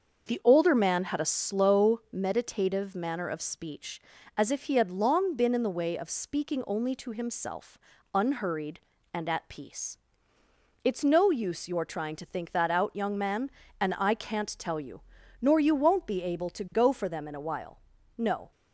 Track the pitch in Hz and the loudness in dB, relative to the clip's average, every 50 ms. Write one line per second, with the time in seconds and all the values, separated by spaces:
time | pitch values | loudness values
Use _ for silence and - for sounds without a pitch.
0 | _ _ _ _ _ - 233 - _ 240 262 302 320 359 294 240 202 185 180 180 | _ _ _ _ _ -8 -8 2 _ 8 8 10 8 6 4 4 4 4 2 2
1 | 185 185 196 160 160 - - - - - 202 196 190 196 202 202 208 220 233 226 | 0 -2 -2 -2 -2 -2 -2 -4 -6 -4 0 4 6 6 6 6 6 4 2 0
2 | _ _ - 180 190 185 196 233 233 - - - 190 190 185 196 202 196 185 180 | _ _ -6 -4 -2 0 0 0 -2 -2 -4 -2 -2 0 0 -2 -4 -6 -6 -6
3 | 170 170 165 170 175 131 120 170 - - - _ 170 160 147 - - - - - | -4 -4 -4 -4 -4 -6 -6 -6 -8 -10 -10 _ -10 -12 -12 -12 -12 -14 -14 -16
4 | _ - - - - - _ - 214 208 285 269 - - 277 247 220 180 180 190 | _ -20 -20 -20 -20 -8 _ -2 0 0 0 -4 -2 0 2 2 2 2 0 0
5 | 202 240 294 359 392 381 311 214 240 240 247 240 233 208 175 175 170 170 170 - | 2 2 2 2 2 0 0 0 0 2 2 0 0 -2 -2 -2 -2 -2 -4 -4
6 | 170 - - - - _ - 294 285 - 302 262 - - 202 214 240 254 262 - | -6 -8 -10 -10 -10 _ -4 -4 -2 -2 -4 -6 -2 -2 -2 -2 -2 -2 -4 -6
7 | - 254 220 214 233 240 226 - - - 82 80 - - - _ _ _ _ _ | -8 -10 -8 -6 -6 -6 -6 -8 -8 -8 -10 -10 -12 -18 -20 _ _ _ _ _
8 | _ _ - 190 208 269 285 - 214 180 165 156 151 151 170 - _ _ _ _ | _ _ 0 0 2 2 0 -2 -2 -4 -2 -2 -4 -6 -10 -12 _ _ _ _
9 | _ _ - 175 165 165 160 - _ _ - - 139 - - - - - - _ | _ _ -8 -6 -4 -2 -4 -4 _ _ -16 -16 -16 -14 -12 -12 -12 -12 -12 _
10 | _ _ _ _ _ _ _ _ _ _ _ _ _ _ _ _ _ 262 247 - | _ _ _ _ _ _ _ _ _ _ _ _ _ _ _ _ _ -2 -2 0
11 | 294 285 302 330 392 403 330 233 220 180 165 - - 180 180 175 160 - - 180 | 2 4 6 6 6 4 2 2 -2 -4 -4 -6 -8 -4 -4 -4 -4 -4 -6 -6
12 | 156 156 156 - 170 _ - 185 170 - - 180 170 165 170 175 185 - - 202 | -6 -6 -8 -10 -12 _ -8 -8 -8 -2 0 0 0 2 2 0 0 0 -2 -4
13 | 202 202 202 202 202 196 196 220 269 277 - - - - - - 196 190 175 - | -4 -4 -2 -2 -2 -2 -2 -4 -4 -6 -10 -18 -20 -20 -6 -2 -2 -2 0 0
14 | 196 202 226 - - - 226 214 208 - - - - 175 165 156 143 120 90 - | 0 0 0 0 -4 -6 -4 -4 -4 -6 -8 -10 -6 -4 -4 -4 -6 -8 -14 -16
15 | - - - - - - - - 233 269 311 320 294 302 311 269 277 320 381 381 | -18 -20 -20 -20 -20 -20 -12 -2 2 4 4 6 4 4 2 4 4 4 4 2
16 | - - 208 180 170 180 175 165 180 175 - - 202 180 - 220 240 269 262 - | 0 -2 -4 -2 -2 -4 -4 -4 -4 -8 -6 -8 -10 -2 0 2 4 4 2 0
17 | - - 165 156 147 151 147 143 147 160 156 127 87 80 - - - _ _ _ | -4 -4 -4 -6 -8 -8 -10 -8 -6 -6 -6 -6 -8 -12 -18 -20 -20 _ _ _
18 | _ _ _ - 233 214 147 107 85 - _ _ _ _ | _ _ _ -2 0 0 0 -2 -4 -16 _ _ _ _